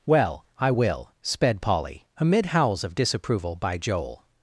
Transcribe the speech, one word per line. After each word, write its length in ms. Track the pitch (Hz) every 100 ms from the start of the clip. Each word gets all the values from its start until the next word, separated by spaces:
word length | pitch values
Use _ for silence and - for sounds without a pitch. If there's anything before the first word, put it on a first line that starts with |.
"Well, 400 | - 151 95 71 _ -
I 140 | 131
will," 420 | 123 113 67 60 _
sped 380 | - - 135 101
Polly, 460 | - 87 69 69 _ -
amid 280 | 160 208 180
howls 380 | 165 135 95
of 100 | 90
disapproval 640 | 87 127 - - 110 85 85
by 220 | 95 87
Joel. 460 | 110 92 65 58 _ _